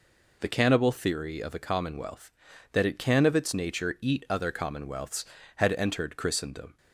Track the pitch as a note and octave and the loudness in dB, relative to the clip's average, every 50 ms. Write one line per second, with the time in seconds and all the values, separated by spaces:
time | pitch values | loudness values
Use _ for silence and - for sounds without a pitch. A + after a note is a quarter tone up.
0 | _ _ _ _ _ _ _ _ - G2+ - - A#2+ B2 C3 A#2+ B2+ B2 B2+ - | _ _ _ _ _ _ _ _ -6 -4 2 4 6 6 6 6 4 2 0 2
1 | - G2 E2 D#2 D#2 D#2 D#2+ C#2+ - D#2 D#2+ F2 - - F#2+ F#2 F2+ D#2+ D2+ C#2+ | 0 0 0 0 -4 -6 -6 -6 -6 -6 -8 -10 -4 -2 -2 -2 -2 -4 -6 -8
2 | - - - - - - _ _ _ - - - - _ - G#2 G2 G2 - - | -10 -10 -12 -14 -20 -20 _ _ _ -20 -20 -20 -20 _ 2 2 2 2 0 0
3 | - B2+ B2 C3+ D3 D#3 D3+ D#3+ D3 - - F#2+ F2 E2+ - - F2+ F2+ F2 _ | 0 4 4 6 6 6 4 2 0 0 -4 -2 -2 -4 -4 -2 -4 -4 -4 _
4 | - B2+ C#3 B2+ - _ F#2+ F#2 F2 E2+ - - F2+ D2+ D2 D2 C#2+ C2+ C2+ C2+ | 0 0 0 -2 -2 _ -2 -2 -2 -4 -4 -4 -6 -6 -4 -8 -8 -8 -8 -8
5 | C#2 - - - - - - - - - _ - G2+ G2 F#2+ - G2+ G#2 - - | -8 -6 -8 -8 -8 -10 -16 -20 -20 -20 _ 2 4 4 4 2 0 -2 0 -2
6 | D#2+ D2+ - - - F2 - - - C#2 C2+ - - - - _ _ _ | -4 -6 -6 -4 -4 -2 -2 -2 -6 -6 -10 -12 -14 -16 -20 _ _ _